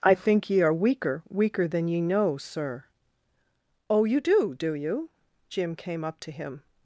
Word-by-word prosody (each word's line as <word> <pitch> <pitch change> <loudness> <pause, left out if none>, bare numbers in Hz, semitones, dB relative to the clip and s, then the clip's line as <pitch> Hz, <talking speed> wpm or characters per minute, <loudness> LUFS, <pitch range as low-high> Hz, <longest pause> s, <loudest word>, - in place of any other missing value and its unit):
"I 190 0 +8
think 210 +1 +2
ye 195 -2 +4
are 155 -1 +5
weaker 185 - 0
weaker 205 -2 +1
than 170 0 -1
ye 170 0 0
know, 185 -1 +2
sir." 140 -2 -7 1.0
"Oh, 215 0 +4
you 235 +6 +2
do, 370 - +3
do 160 +4 -3
you?" 190 - -4 0.4
Jim 175 -4 -4
came 165 -1 -7
up 160 0 -7
to 160 - -10
him. 140 -1 -11
175 Hz, 175 wpm, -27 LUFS, 160-210 Hz, 1.0 s, I